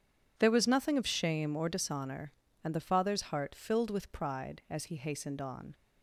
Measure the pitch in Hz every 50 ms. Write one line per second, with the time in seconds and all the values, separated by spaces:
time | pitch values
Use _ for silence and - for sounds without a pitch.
0 | _ _ _ _ _ _ _ _ - 226 220 240 202 233 254 269 - 311 294 277
1 | 214 - - - - 165 160 156 151 151 147 151 160 170 170 185 - - 147 139
2 | 135 135 135 147 151 147 _ _ _ _ _ _ - 160 160 165 - - 185 185
3 | 185 202 208 190 - - - 147 139 - - - - - 220 226 233 214 202 196
4 | - - - - 170 143 135 131 131 139 151 - _ _ 160 151 - - 170 139
5 | 127 151 143 - - 147 139 139 139 135 127 - - - 147 _ _ _ _ _